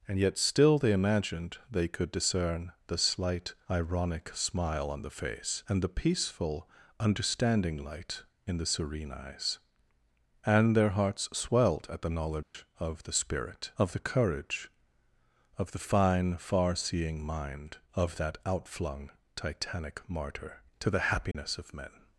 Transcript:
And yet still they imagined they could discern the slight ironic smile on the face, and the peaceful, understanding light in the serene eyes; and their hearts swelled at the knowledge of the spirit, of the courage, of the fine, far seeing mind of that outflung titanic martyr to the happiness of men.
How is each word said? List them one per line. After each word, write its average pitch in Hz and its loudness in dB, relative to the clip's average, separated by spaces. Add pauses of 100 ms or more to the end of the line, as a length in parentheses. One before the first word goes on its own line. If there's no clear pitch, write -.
And 98 0
yet 95 4
still 147 6
they 117 4
imagined 98 0 (120)
they 85 0
could 87 -2
discern 87 -2 (160)
the 87 -4
slight 90 0 (160)
ironic 87 0
smile 78 -2
on 71 -6
the 71 -8
face, - -6
and 98 2
the - -2
peaceful, 85 -2 (320)
understanding 104 2
light - -10 (220)
in 90 -2
the 82 -2
serene 76 -4
eyes; 67 -6 (840)
and 110 6
their 107 6
hearts 98 0
swelled 117 2
at - -8
the 82 -2
knowledge 78 -4 (140)
of 82 -6
the - -8
spirit, - -4
of 98 2
the - -4
courage, - -2 (840)
of 95 -2
the - -8
fine, 92 4
far 90 2
seeing 80 -2
mind 73 -8 (160)
of 87 0
that 78 -4
outflung 78 -6 (240)
titanic - -6
martyr - -8 (180)
to - 2
the 92 2
happiness - -4
of - -14
men. - -14 (120)